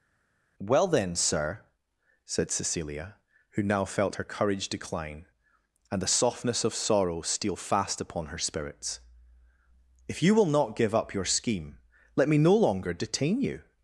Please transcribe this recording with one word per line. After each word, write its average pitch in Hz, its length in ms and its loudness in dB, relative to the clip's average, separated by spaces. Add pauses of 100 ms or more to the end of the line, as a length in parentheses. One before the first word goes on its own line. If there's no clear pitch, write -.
(600)
"Well, 135 280 4
then, 101 260 2
Sir," 82 520 -2 (600)
said - 240 -2
Cecilia, 78 680 -6 (340)
who 107 100 -2
now 98 240 2
felt 95 300 0
her - 120 -8
courage 101 440 -2
decline, 78 580 -8 (640)
and 98 100 -2
the 92 60 -2
softness - 560 0
of 113 100 0
sorrow 90 500 0
steal - 340 -4
fast - 440 -2
upon 85 260 -6
her 82 120 -10
spirits, - 640 -8 (1040)
"if - 160 -4
you 190 100 6
will 220 140 6
not 143 300 2
give 113 180 2
up - 180 0
your 98 120 -2
scheme, 82 560 -2 (340)
let 143 140 4
me 151 100 4
no 165 160 8
longer 95 380 2
detain 147 480 -2
you." 73 240 -4 (180)